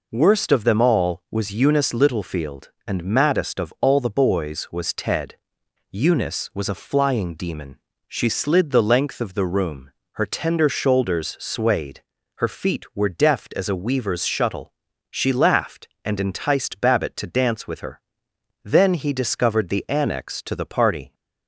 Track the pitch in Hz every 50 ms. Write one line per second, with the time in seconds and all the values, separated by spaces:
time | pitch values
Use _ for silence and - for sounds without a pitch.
0 | _ _ - 113 147 185 214 208 - - 147 120 101 117 107 107 120 127 117 98
1 | 87 87 87 - _ _ - 110 107 - 101 110 131 147 151 151 139 - - 117
2 | 135 147 127 110 95 - - 90 78 73 69 67 - - _ _ _ - 101 90
3 | 82 92 107 127 143 151 123 101 85 - - - 87 80 - _ - 135 139 143
4 | 120 117 - 139 135 117 95 85 76 76 78 - - - - 87 85 - - -
5 | - 113 95 78 71 - - _ _ _ _ _ _ _ _ _ _ _ - 98
6 | 123 170 175 135 87 73 - - - - _ 98 101 - 95 - - - - 143
7 | 139 139 131 113 92 87 85 - 90 85 80 76 71 67 67 _ _ _ _ _
8 | _ _ - - 123 113 - - - 147 160 185 175 147 131 123 107 107 120 131
9 | 143 139 - - 117 95 92 101 95 87 90 98 95 82 76 67 65 71 _ _
10 | _ _ _ - 107 - - - - 160 170 160 160 139 - - - 135 127 131
11 | 123 95 87 82 78 - - _ - - - - 110 113 104 85 76 69 71 -
12 | _ _ _ _ _ _ _ - 127 110 - - - 196 170 - - - _ 104
13 | 104 98 87 - 143 156 143 - - - - 101 92 - 98 90 90 117 135 131
14 | 110 101 90 85 - - - - 127 113 - 76 65 _ _ _ _ _ _ _
15 | _ _ - - - 135 127 123 151 180 156 95 80 - - - - _ _ _
16 | _ 107 107 98 98 98 92 - - 151 143 139 - - - _ - 123 127 104
17 | - 73 _ - - 95 - 127 127 123 113 - - - 82 - - 67 67 _
18 | _ _ _ _ _ _ _ _ _ _ _ _ _ 104 120 170 196 190 180 147
19 | 139 147 135 127 120 - - - 123 117 104 110 101 87 101 104 - - 139 151
20 | 147 110 71 65 - - - - - - 92 78 80 _ - 127 117 110 87 76
21 | 67 67 _ _ _ _ _ _ _